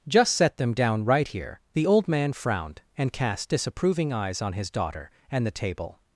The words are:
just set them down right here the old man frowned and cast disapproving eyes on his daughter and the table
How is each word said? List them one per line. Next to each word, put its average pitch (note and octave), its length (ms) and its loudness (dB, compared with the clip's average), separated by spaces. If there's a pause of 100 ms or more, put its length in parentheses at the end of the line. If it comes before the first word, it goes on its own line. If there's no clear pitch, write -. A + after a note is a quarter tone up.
just - 260 6
set - 240 2
them A#2+ 160 0
down A2 320 2
right C#3 220 4
here - 320 -10 (140)
the D#3 120 2
old G3+ 220 4
man C#3+ 260 0
frowned F2 480 -4 (160)
and C3+ 160 0
cast A2 360 -4
disapproving D#3+ 640 0
eyes G2+ 300 -4
on G2+ 120 -4
his F#2+ 180 -6
daughter D#2+ 400 -4 (180)
and B2+ 160 0
the A2 60 0
table - 480 -6 (160)